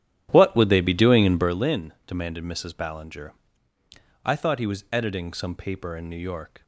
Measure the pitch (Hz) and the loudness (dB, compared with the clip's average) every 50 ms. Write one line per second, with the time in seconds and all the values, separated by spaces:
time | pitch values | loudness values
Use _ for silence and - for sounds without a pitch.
0 | _ _ _ _ _ - - 156 190 - - 117 110 98 98 95 87 90 90 87 | _ _ _ _ _ 6 6 6 6 8 6 2 4 6 4 4 4 2 2 4
1 | 113 120 123 113 101 95 90 82 90 87 87 92 120 156 156 104 82 80 _ _ | 6 6 6 6 6 4 4 2 0 -2 -2 -2 -4 -4 -4 -6 -8 -12 _ _
2 | _ - 92 87 87 85 82 85 82 85 85 - - 87 80 - 85 80 80 80 | _ -10 -8 -8 -6 -8 -8 -10 -10 -8 -10 -10 -10 -12 -10 -10 -10 -10 -10 -12
3 | 78 78 - 73 73 71 _ _ _ _ _ _ _ _ _ _ _ _ - - | -14 -16 -16 -16 -16 -18 _ _ _ _ _ _ _ _ _ _ _ _ -20 -20
4 | _ _ _ _ _ - 139 147 - 165 143 120 117 104 101 95 _ _ - 120 | _ _ _ _ _ -4 -4 -2 -2 -4 -2 -2 -2 -4 -4 -6 _ _ -4 -4
5 | 113 107 95 92 87 85 82 - - 90 87 - - 98 95 - - 87 82 82 | -2 -2 -6 -6 -8 -8 -10 -8 -8 -8 -10 -8 -10 -10 -10 -8 -10 -12 -10 -10
6 | 85 82 85 85 87 92 90 82 78 _ _ - _ | -12 -12 -10 -10 -8 -8 -10 -10 -12 _ _ -20 _